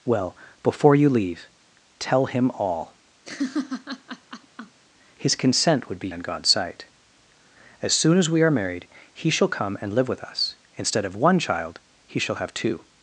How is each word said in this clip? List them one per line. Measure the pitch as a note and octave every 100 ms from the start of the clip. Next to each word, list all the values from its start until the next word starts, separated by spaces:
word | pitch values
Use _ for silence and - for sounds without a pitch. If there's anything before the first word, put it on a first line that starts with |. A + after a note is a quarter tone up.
Well, | - A2 F2+ - - _
before | - - D3
you | C#3+ D3
leave, | A#2+ F#2 E2 - _ _ _ _ _
tell | - C3
him | C3+ B2+ B2
all; | - G2+ E2 - _ _ _ - - C4+ D#4 - C4 - C4 - B3 _ B3 _ - G#3+ _ _ _ _ _
his | C3+
consent | - C3 A#2+ - C#3+ -
would | F#2
be | F#2+
in | F2
God's | E2+ D#2+ -
sight. | G#2+ F2 - - _ _ _ _ _ _ _ - -
As | A2
soon | - D#3+ F3+
as | D#3+
we | E3
are | D#3+
married, | C3+ F#2 F2 - - -
he | - D#3+
shall | - F#3+
come | - G2+ G2+
and | G#2
live | A2 B2+
with | G2
us, | - - - - _ -
instead | G2 A2+
of | G2 G2+
one | D3+ F#3
child, | - E2+ E2 - _ _ _
he | -
shall | - G#2
have | F#2
two. | - A2+ G2+ - _